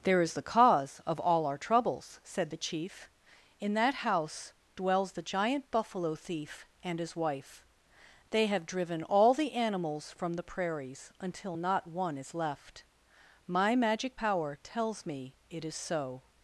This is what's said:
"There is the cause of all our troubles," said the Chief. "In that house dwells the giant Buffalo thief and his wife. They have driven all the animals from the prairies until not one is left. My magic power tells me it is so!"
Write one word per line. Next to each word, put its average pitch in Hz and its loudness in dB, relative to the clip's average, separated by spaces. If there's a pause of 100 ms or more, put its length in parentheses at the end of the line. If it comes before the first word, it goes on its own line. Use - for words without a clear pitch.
"There 185 6
is 165 2
the 143 -6
cause 196 4
of 160 -2
all 165 2
our 143 -2
troubles," - 0
said 170 -4
the 160 -8
Chief. - -8 (500)
"In 208 -2
that 240 2
house 175 -2 (220)
dwells 190 2
the 175 -8
giant 226 -2
Buffalo 180 -2
thief - -8 (160)
and 170 -4
his 170 -6
wife. 147 -4 (640)
They 220 2
have 196 0
driven 170 -2
all 214 8
the 294 0
animals 185 -2
from 170 -4
the 175 -6
prairies 151 -4
until 185 -6
not 180 0
one 170 -4
is 135 -12
left. 156 -6 (600)
My 190 2
magic 240 2
power 170 0
tells 220 -4
me 135 -8 (120)
it 160 -8
is 156 -8
so!" 131 -4 (200)